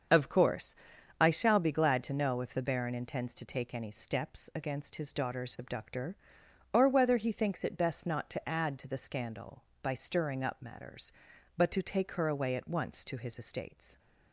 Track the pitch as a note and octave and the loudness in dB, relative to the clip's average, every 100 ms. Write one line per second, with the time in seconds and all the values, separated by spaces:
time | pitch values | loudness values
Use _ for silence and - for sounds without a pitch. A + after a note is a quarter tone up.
0 | _ E3 C#3 F#3+ D3 - - - - - | _ 4 6 4 4 4 -8 -10 -20 -20
1 | - _ D#3+ D#3+ A#3 G#3 E3 D3+ D#3 B2+ | -20 _ 4 6 4 4 4 4 4 2
2 | B2+ C#3 C#3 B2 B2+ - B2+ B2+ B2 B2 | 0 0 0 0 -2 -2 0 0 -2 -4
3 | A#2+ C3+ A#2+ - B2 C3 A#2+ A#2+ A2 - | -4 -4 -4 -4 -4 -4 -4 -6 -6 -4
4 | - C3 - - - D#3 D3+ C#3+ - - | -2 0 -2 -4 -4 -4 -4 -4 -6 -4
5 | D3 - B2+ B2 B2 - B2+ A#2 - B2+ | -4 -2 -2 -2 -2 -4 -4 -8 -6 -6
6 | C3+ G#3 - - - _ _ A3 C4+ C4 | -6 -8 -18 -20 -20 _ _ 4 6 6
7 | B3+ A#3+ A3 - G#3 F#3 - - E3+ - | 4 4 0 0 0 0 -2 2 2 2
8 | F3 D3+ - - - D#3+ D#3 C3+ C3+ C3+ | 0 -2 -2 -6 -2 -2 -2 -4 -4 -4
9 | - C3+ A#2+ G#2+ - - _ _ C3+ C3 | -2 -4 -4 -8 -12 -16 _ _ -4 -2
10 | - F3 D#3 C3 C3 - A#2 G#2+ - - | 0 0 0 -2 -4 -6 -14 -12 -14 -8
11 | - - - - _ - F3 G3 - F#3+ | -10 -10 -20 -20 _ 0 2 2 0 -2
12 | F#3+ - D#3 C#3+ C3 B2+ - E3 B2 - | -2 -2 -2 0 -2 -2 -2 -4 -2 -2
13 | - C3 A#2+ - - - - - - - | -4 -6 -6 -2 0 -2 -8 -12 -14 -14
14 | _ _ _ | _ _ _